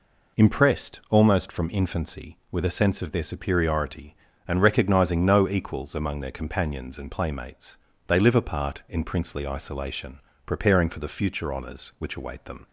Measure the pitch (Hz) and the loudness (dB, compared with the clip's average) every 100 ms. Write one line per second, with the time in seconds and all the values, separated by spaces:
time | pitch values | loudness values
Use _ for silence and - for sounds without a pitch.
0 | _ _ _ - 107 - 143 - - - | _ _ _ 4 4 6 4 4 -4 -10
1 | _ 107 107 98 - - 82 104 92 87 | _ 6 6 6 2 -4 -2 0 -2 -2
2 | 78 - - - _ 90 85 - 101 - | -6 -10 -14 -18 _ -2 -2 2 2 2
3 | 85 87 - 92 - 90 80 78 73 - | -4 -4 -4 -6 0 2 2 0 -2 -8
4 | 76 _ _ _ - 90 101 - 98 95 | -18 _ _ _ -4 4 4 4 4 4
5 | 90 85 92 101 92 98 - 71 71 78 | 4 2 4 6 4 0 -4 -8 -6 -6
6 | 76 73 67 - 78 - 80 69 64 65 | -4 -4 -8 -8 -6 -2 -2 -4 -10 -12
7 | 71 - 85 67 62 - - - _ _ | -10 -6 -4 -4 -10 -16 -20 -20 _ _
8 | - 87 113 120 - 73 69 - _ 87 | 0 4 4 4 0 -4 -4 -6 _ -6
9 | 78 90 78 76 71 69 - 69 69 - | -2 -4 -4 -6 -6 -6 -6 -6 -6 -8
10 | 67 64 _ _ - 85 104 95 82 82 | -10 -16 _ _ -8 0 4 4 2 -2
11 | - - 101 - 78 67 62 65 - _ | -10 -4 -4 -2 -6 -6 -8 -12 -14 _
12 | 78 - 64 62 - 64 58 | -8 -8 -10 -12 -14 -16 -16